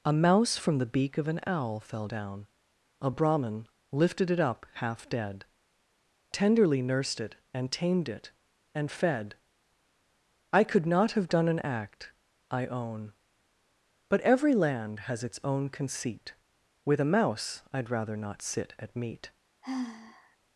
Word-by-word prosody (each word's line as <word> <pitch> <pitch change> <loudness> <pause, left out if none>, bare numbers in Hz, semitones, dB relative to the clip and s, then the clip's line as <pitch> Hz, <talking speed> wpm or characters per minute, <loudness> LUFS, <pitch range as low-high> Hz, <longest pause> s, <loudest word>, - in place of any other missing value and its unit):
A 150 -1 +3
Mouse 180 +9 +6
from 160 -7 +1
the 125 - 0
beak 135 +5 0
of 155 - -1
an 160 +2 -1
owl 125 - -2
fell 110 -1 -8
down, 105 -2 -8 0.5
A 135 - 0
Brahmin 125 -6 +1 0.3
lifted 175 +5 +3
it 175 - +2
up, 145 -10 +1
half 115 -1 -5
dead: 100 -6 -5 0.9
Tenderly 200 - +5
nursed 130 +1 0
it, 110 -3 -7 0.2
and 130 +1 -4
tamed 175 -5 +1
it, 105 - -11 0.4
and 150 -2 -3
fed. 135 - -1 1.2
I 195 +4 +8
could 205 -4 +3
not 180 +7 +4
have 200 -7 0
done 170 -1 +4
an 165 0 +2
act, 115 - -6 0.4
I 125 0 -1
own; 115 -4 -7 1.0
But 200 0 +5
every 265 +5 +6
land 120 - 0
has 125 -1 -4
its 120 - -7
own 140 0 -1
conceit: 130 -6 -6 0.5
With 145 +1 +3
a 145 +1 +2
Mouse 200 - +1
I'd 130 -4 -4
rather 110 -3 -3
not 105 -1 -9
sit - - -4
at - - -13
meat. 120 -2 -8
135 Hz, 145 wpm, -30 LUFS, 115-170 Hz, 1.2 s, I